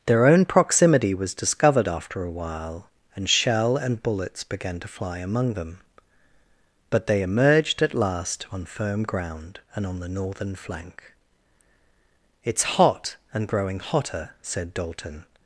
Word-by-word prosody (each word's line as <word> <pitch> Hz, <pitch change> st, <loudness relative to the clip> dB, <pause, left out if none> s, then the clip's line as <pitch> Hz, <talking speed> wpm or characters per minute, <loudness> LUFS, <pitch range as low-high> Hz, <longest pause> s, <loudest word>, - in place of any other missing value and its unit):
Their 120 Hz, 0 st, +6 dB
own 170 Hz, +7 st, +8 dB
proximity 160 Hz, -, +5 dB
was 95 Hz, 0 st, -4 dB
discovered 150 Hz, -4 st, +3 dB
after 85 Hz, +2 st, -6 dB
a 90 Hz, -, -7 dB
while, 80 Hz, -1 st, -9 dB, 0.3 s
and 95 Hz, -1 st, -6 dB
shell 115 Hz, +5 st, +4 dB
and 125 Hz, -5 st, -3 dB
bullets 100 Hz, -7 st, -4 dB
began 90 Hz, -2 st, -8 dB
to -, -, -12 dB
fly 90 Hz, -1 st, -9 dB
among 115 Hz, +7 st, -2 dB
them, 85 Hz, -1 st, -10 dB, 1.1 s
but -, -, 0 dB
they 105 Hz, -2 st, +2 dB
emerged 140 Hz, +13 st, +4 dB
at 155 Hz, -, +2 dB
last 90 Hz, -7 st, -2 dB
on 95 Hz, -2 st, -9 dB
firm 105 Hz, +4 st, -4 dB
ground 90 Hz, -4 st, -7 dB, 0.2 s
and 105 Hz, -2 st, -4 dB
on 90 Hz, -1 st, -7 dB
the 90 Hz, 0 st, -10 dB
Northern 95 Hz, +1 st, -6 dB
flank. 95 Hz, -, -13 dB, 1.4 s
"It's -, -, +1 dB
hot -, -, +2 dB, 0.2 s
and 110 Hz, 0 st, -3 dB
growing 95 Hz, -2 st, -3 dB
hotter," 90 Hz, -, -4 dB
said 85 Hz, 0 st, -6 dB
Dalton. 85 Hz, -2 st, -9 dB
95 Hz, 145 wpm, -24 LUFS, 90-115 Hz, 1.4 s, own